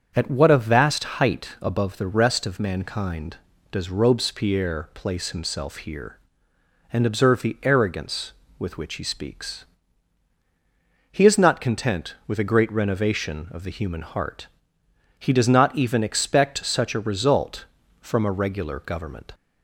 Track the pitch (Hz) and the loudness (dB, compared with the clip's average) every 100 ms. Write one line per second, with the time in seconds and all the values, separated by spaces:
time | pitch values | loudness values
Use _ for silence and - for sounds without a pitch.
0 | _ - 120 131 156 143 107 117 147 - | _ -2 -2 4 6 6 6 4 4 0
1 | - - 127 - - - 101 95 98 - | -8 0 0 0 -10 -8 -4 -2 -4 -4
2 | 95 110 120 - 107 90 101 92 95 107 | -2 2 2 2 -6 -6 -4 -4 -6 -6
3 | 95 82 78 - _ _ _ 101 87 92 | -4 -6 -10 -14 _ _ _ -6 -4 2
4 | 120 120 - - 107 98 90 78 76 - | 4 4 -2 -4 -2 0 -2 -4 -8 -8
5 | 101 90 - 87 80 - 71 - - 73 | -6 -6 -6 -8 -8 -8 -10 -10 -12 -12
6 | 57 - _ _ _ _ _ _ _ 120 | -12 -18 _ _ _ _ _ _ _ 0
7 | 117 110 131 123 113 - 131 139 104 80 | 0 4 4 4 0 -4 2 4 2 -2
8 | - - - _ _ _ 87 - 76 - | -8 -10 -10 _ _ _ -8 -8 -12 -8
9 | - - 69 - - - - _ _ _ | -8 -8 -12 -12 -14 -14 -20 _ _ _
10 | _ _ _ _ _ _ _ _ _ _ | _ _ _ _ _ _ _ _ _ _
11 | _ - 202 202 175 - 123 110 131 90 | _ 6 6 8 4 4 -2 -2 -2 -2
12 | - - - 107 98 113 113 107 101 98 | -6 -16 -6 -4 2 4 4 0 -2 0
13 | 107 107 - 78 85 85 95 - 101 82 | 0 -2 -6 -8 -10 -10 -12 -6 -6 -6
14 | 78 - 82 - - _ _ _ _ _ | -8 -6 -6 -10 -20 _ _ _ _ _
15 | _ _ - 127 117 127 139 160 123 117 | _ _ 0 2 6 6 4 2 0 0
16 | 107 - - 143 139 - - - 120 113 | -2 -4 2 2 2 -2 -4 -4 -2 -4
17 | 104 95 127 120 - - - _ _ _ | -4 -2 2 2 0 -12 -20 _ _ _
18 | - 120 104 95 101 95 76 69 - 82 | -4 0 0 -2 -4 -4 -6 -8 -8 -8
19 | 80 69 - - _ _ | -8 -14 -18 -20 _ _